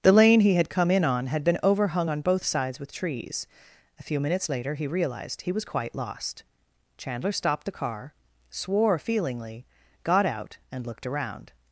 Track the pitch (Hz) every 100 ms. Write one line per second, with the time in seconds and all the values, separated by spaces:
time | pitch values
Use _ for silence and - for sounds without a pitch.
0 | 185 202 220 226 202 175 - - 175 190
1 | 156 123 131 156 151 170 196 202 208 170
2 | 165 147 180 185 - 147 131 131 139 -
3 | 180 123 - - - _ - - _ _
4 | - 147 143 185 - 127 127 147 147 175
5 | 151 117 - - - 190 - 135 120 127
6 | 113 - - - _ _ _ _ _ _
7 | 139 123 180 196 165 147 - - 131 107
8 | 139 _ _ _ _ - - 202 226 165
9 | - 226 156 120 113 113 - _ _ _
10 | - 185 185 110 - - _ 131 120 110
11 | 127 147 120 98 110 _ _